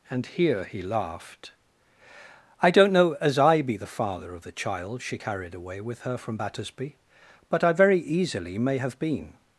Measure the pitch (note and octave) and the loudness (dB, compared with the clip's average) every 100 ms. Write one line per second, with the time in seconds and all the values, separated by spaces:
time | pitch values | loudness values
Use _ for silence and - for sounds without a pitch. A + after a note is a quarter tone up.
0 | _ B2+ A#2+ - F3 G#2 F2 G#2 F2+ A2 | _ -6 -6 0 0 0 -4 -8 -4 -4
1 | F2 E2 - - - _ _ _ _ _ | -4 -10 -16 -20 -20 _ _ _ _ _
2 | - - - - _ _ F3+ F#3+ G3+ F3+ | -20 -20 -20 -20 _ _ 4 8 6 6
3 | F3 D3 D#3 C3 D3 D#3+ B2+ G2+ G2 - | 4 4 0 4 6 6 2 -4 -6 -4
4 | A2 F2+ E2+ F2 F2 - - F#2 F#2 B2 | -4 -4 -8 -12 -12 -8 -6 -6 -8 -10
5 | - A#2+ - G2 F2 F#2 F2+ F#2+ A2 A#2 | -10 -8 -6 -6 -8 -12 -12 -10 -10 -8
6 | C3+ A#2+ - G#2+ G#2 - G#2 - C#3 _ | -8 -8 -6 -6 -6 -8 -12 -10 -12 _
7 | _ _ - - _ E3+ E3+ E3 G3 F#3 | _ _ -20 -20 _ 2 2 6 6 6
8 | - E3+ E3 G#2 E2+ F#2+ B2+ C3+ C3 - | 0 0 0 -4 -6 -2 -2 -2 -4 -4
9 | D#3+ A#2 D2+ - _ | -4 -4 -6 -18 _